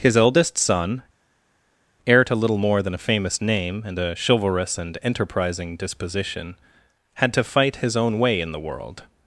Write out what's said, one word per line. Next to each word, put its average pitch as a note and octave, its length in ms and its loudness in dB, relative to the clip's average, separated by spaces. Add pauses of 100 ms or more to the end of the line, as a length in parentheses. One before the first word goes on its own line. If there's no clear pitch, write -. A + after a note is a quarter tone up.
His A#2 160 6
eldest B2+ 400 4
son, F#2+ 460 0 (1040)
heir B2 160 6
to B2+ 100 0
little A2 240 2
more G#2 240 2
than F#2 140 -4
a - 100 -10
famous G#2 340 0
name G#2 460 -2
and F#2 100 -8
a F2 200 -2
chivalrous G2 640 0
and E2+ 240 -8
enterprising F2+ 760 -4
disposition, F2+ 800 -8 (600)
had B2 180 2
to B2 100 2
fight C3+ 400 0
his A2+ 100 -2
own A#2 240 0
way A#2 220 2
in E2 120 -4
the D#2 80 -8
world. C2 420 -10 (240)